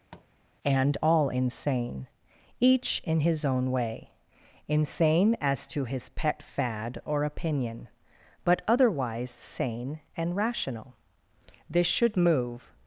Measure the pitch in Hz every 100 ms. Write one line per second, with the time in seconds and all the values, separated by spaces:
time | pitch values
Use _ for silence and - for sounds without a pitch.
0 | _ - _ _ _ _ 143 135 135 143
1 | 156 165 143 127 127 - - 127 120 131
2 | 131 _ _ _ _ - 254 254 - -
3 | - 160 160 160 147 131 127 127 117 113
4 | - _ _ _ - - - 151 151 -
5 | 156 160 208 226 143 139 - 151 123 131
6 | - - 156 - - - 123 110 113 127
7 | - 147 147 - 165 147 120 117 117 _
8 | _ _ - _ - 180 - 240 247 151
9 | 120 113 123 - - - 131 113 127 156
10 | _ - 170 180 220 240 - 117 117 -
11 | _ _ _ _ - - - 160 175 -
12 | 233 180 175 147 123 120 - _